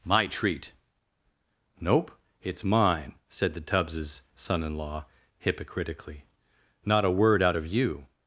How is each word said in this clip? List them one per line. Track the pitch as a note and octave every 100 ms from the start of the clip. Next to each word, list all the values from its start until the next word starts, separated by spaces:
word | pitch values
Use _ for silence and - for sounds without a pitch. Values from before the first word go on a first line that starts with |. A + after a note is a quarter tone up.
"My | F2 G#2
treat." | G2+ - G#2 D2+ - _ _ _ _ _ _ _ _ _ _ _
"Nope, | E2 C3+ F3 - _ _
it's | F#2+ E2+
mine," | G2 A2 G2+ D#2+ C#2 - _
said | - F#2
the | D#2
Tubbses' | D2+ F#2+ D#2+ D#2+ D2+ - _
son | - - F2
in | D#2 D#2
law, | D2+ D2+ - _ _ _
hypocritically. | - - F2+ - E2+ D#2+ - D2 _ _ _ _ _ _ G#2
"Not | G#2+
a | G2
word | F#2 A2 G2+
out | F2+ E2+
of | D#2+
you!" | G#2+ B2 C#2+ C#2 _